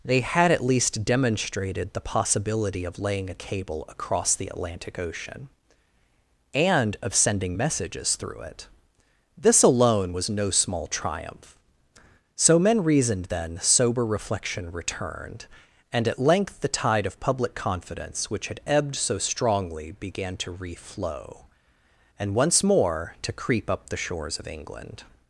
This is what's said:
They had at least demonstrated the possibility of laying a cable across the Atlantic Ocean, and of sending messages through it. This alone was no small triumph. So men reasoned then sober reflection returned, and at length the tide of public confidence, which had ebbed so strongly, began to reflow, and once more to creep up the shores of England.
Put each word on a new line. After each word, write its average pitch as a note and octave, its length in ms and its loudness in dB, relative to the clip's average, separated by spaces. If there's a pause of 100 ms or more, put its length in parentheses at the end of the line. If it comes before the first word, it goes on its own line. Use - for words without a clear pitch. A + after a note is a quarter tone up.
They B2+ 180 2
had E3+ 300 4
at C3+ 140 4
least B2 400 2
demonstrated G#2 880 0
the - 80 -4
possibility G#2+ 840 0
of F2 140 -8
laying G2 300 -2
a F2+ 60 -8
cable F2+ 520 -6
across - 480 -2
the - 120 -6
Atlantic - 500 -8
Ocean, - 520 -8 (1040)
and C#3 480 4
of A2 120 -4
sending F#2+ 440 0
messages - 600 -2
through - 260 -10
it. - 260 -14 (720)
This G#3+ 240 6
alone A#2 520 6
was F2+ 180 -4
no G2+ 200 0
small E2+ 380 0
triumph. D#2+ 680 -8 (800)
So E3 240 6
men G#3 240 4
reasoned A#2+ 420 4
then E2+ 340 -4
sober A#2+ 460 4
reflection G2 640 -4
returned, - 760 -8 (460)
and A#2 160 2
at - 120 -2
length F3 400 2
the - 80 -2
tide A2 400 0
of - 120 -8
public B2+ 360 -2
confidence, - 760 -6
which G#2 180 -6
had G#2+ 180 -10
ebbed D3 280 2
so G#2+ 240 -2
strongly, F2 720 0
began F#2 460 -8
to F2+ 160 -8
reflow, F2 920 -8 (720)
and G2+ 160 -2
once D3 280 4
more F#2+ 600 2
to - 100 -6
creep - 380 -2
up - 180 -2
the - 80 -4
shores D#2+ 420 -6
of - 100 -12
England. - 560 -12 (260)